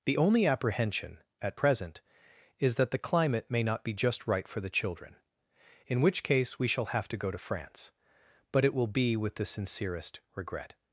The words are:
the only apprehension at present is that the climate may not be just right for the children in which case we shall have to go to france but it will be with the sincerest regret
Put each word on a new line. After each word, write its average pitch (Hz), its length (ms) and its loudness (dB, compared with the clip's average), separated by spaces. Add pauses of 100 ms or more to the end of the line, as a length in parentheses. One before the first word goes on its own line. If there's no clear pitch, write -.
the 139 120 2
only 208 280 4
apprehension 110 720 0 (220)
at 101 160 -4
present 107 460 0 (580)
is 127 160 2
that 127 160 2
the 127 80 -2
climate 151 500 0
may 120 140 0
not 110 200 -2
be 113 100 -4
just 117 340 0
right 95 200 0
for - 140 -6
the 95 80 0
children - 460 -4 (720)
in 127 140 0
which - 220 4
case 131 360 0
we 127 80 0
shall 113 200 0
have 110 220 -4
to 110 80 -4
go 98 140 -2
to 92 80 -8
france - 520 -8 (600)
but 135 140 4
it 139 80 4
will 123 140 0
be 117 300 2
with 107 180 -2
the 107 100 -2
sincerest 95 760 -4 (140)
regret 87 400 -10 (180)